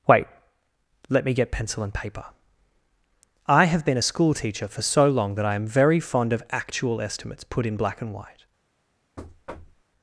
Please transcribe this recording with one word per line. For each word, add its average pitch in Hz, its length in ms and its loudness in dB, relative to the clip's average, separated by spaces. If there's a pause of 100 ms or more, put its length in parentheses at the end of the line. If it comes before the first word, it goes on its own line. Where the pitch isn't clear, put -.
Wait, 113 180 6 (840)
let 131 160 0
me 131 80 -2
get 120 180 0
pencil 110 320 -4
and 101 100 -8
paper. - 320 -12 (1200)
I 147 200 6
have 165 200 0
been 131 120 2
a 117 60 0
school 160 340 2
teacher 107 340 -6
for 104 160 -8
so 143 260 4
long 107 260 0
that 107 100 -2
I 104 100 0
am 107 120 -4
very 139 320 4
fond 120 340 0
of 113 180 -2
actual 117 500 -4
estimates 107 420 -10
put - 220 -4
in 107 120 -4
black 101 280 -4
and 113 100 -8
white. - 340 -16 (1600)